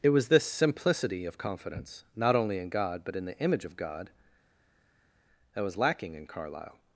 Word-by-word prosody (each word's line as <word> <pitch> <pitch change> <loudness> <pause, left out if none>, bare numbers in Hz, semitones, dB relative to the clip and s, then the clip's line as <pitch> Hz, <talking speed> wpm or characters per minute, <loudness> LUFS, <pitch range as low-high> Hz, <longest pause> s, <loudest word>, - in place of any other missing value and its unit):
It 145 - +8
was 140 -3 +4
this 155 -2 +8
simplicity 150 - +1
of 85 - -8
confidence, - - -8
not 120 +2 +5
only 105 -5 +1
in 90 0 -7
God, 90 -3 -2
but - - -7
in 95 - -4
the 90 - -9
image - - +1
of - - -12
God, 75 0 -8 1.5
that 105 - -1
was 95 -3 -5
lacking 80 - +1
in 75 0 -14
Carlyle. - - -11
100 Hz, 180 wpm, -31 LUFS, 90-135 Hz, 1.5 s, It